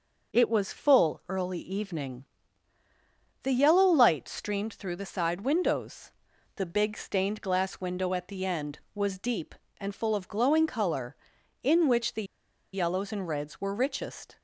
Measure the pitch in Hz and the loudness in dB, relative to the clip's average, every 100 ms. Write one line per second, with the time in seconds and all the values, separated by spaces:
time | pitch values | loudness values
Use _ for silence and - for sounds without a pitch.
0 | _ _ _ 240 240 226 196 - - 262 | _ _ _ 2 2 0 -2 -2 6 6
1 | 160 - - 190 185 180 107 196 208 160 | 6 0 -6 -4 -2 -6 -4 -6 -4 -4
2 | 135 127 - _ _ _ _ _ _ _ | -6 -8 -14 _ _ _ _ _ _ _
3 | _ _ _ _ 269 247 285 349 381 311 | _ _ _ _ -2 4 6 6 6 6
4 | 220 156 - - - 202 214 - 190 175 | 6 4 -6 -10 -4 -2 -4 -6 -8 -6
5 | 196 - 170 175 226 330 302 143 117 - | -6 -2 -2 -2 0 2 2 0 -4 -16
6 | - _ _ _ _ - 175 208 208 214 | -20 _ _ _ _ -8 -4 0 -2 -4
7 | - 196 196 208 196 185 190 - 180 180 | -4 -2 0 -2 -2 0 -2 -4 -6 -2
8 | 185 180 - 190 185 170 147 143 _ 202 | -2 -2 -6 -6 -4 -2 -4 -10 _ -4
9 | 202 190 247 226 147 - _ _ 196 - | -4 -2 -4 -4 -6 -16 _ _ -8 -4
10 | 220 214 185 202 254 311 320 233 190 143 | -2 -2 -4 -2 2 2 0 0 0 0
11 | 123 - _ _ _ _ - 330 302 240 | -4 -12 _ _ _ _ 0 2 4 2
12 | 233 - 202 _ _ _ _ 190 175 185 | 0 -6 -8 _ _ _ _ -2 0 0
13 | 196 208 175 147 151 - 196 202 277 - | -2 -6 -2 -4 -4 -6 -6 -2 -2 -2
14 | 175 - - - | -8 -10 -20 -20